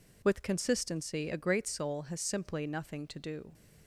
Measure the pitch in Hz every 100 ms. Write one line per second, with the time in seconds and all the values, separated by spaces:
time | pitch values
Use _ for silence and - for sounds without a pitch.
0 | - - 202 196 - 185 - 240 - 165
1 | - 156 151 160 180 196 - - 147 147
2 | 143 170 - 202 180 156 151 156 156 147
3 | 147 151 156 156 - - - -